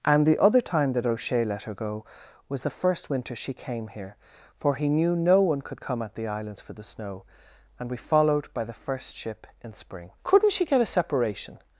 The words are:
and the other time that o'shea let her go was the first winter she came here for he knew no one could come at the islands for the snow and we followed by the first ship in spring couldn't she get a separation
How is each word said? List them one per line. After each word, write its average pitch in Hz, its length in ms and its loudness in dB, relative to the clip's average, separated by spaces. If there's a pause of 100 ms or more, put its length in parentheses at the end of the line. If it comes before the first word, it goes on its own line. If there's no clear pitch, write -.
and 151 220 4
the 156 140 4
other 214 220 6
time 147 320 0
that 123 120 0
o'shea 117 400 0
let 104 180 -4
her 107 120 -8
go 107 300 -6 (440)
was 139 140 -6
the 147 80 -2
first - 400 -2
winter 127 260 -4
she - 160 -4
came 117 360 -6
here 98 280 -12 (400)
for 143 200 0
he 147 120 0
knew 160 260 2
no 175 280 4
one 147 200 2
could - 200 -10
come 117 220 -4
at 107 120 -8
the 113 140 -4
islands 107 320 -6
for - 120 -16
the 107 120 -12
snow 101 400 -6 (560)
and 123 100 -6
we 123 60 -6
followed 151 580 2
by 117 100 -2
the 110 100 -8
first - 420 -4
ship - 300 -8 (160)
in 110 120 -12
spring 87 380 -12 (100)
couldn't 403 300 4
she - 120 0
get 269 160 2
a 226 60 4
separation - 760 0 (200)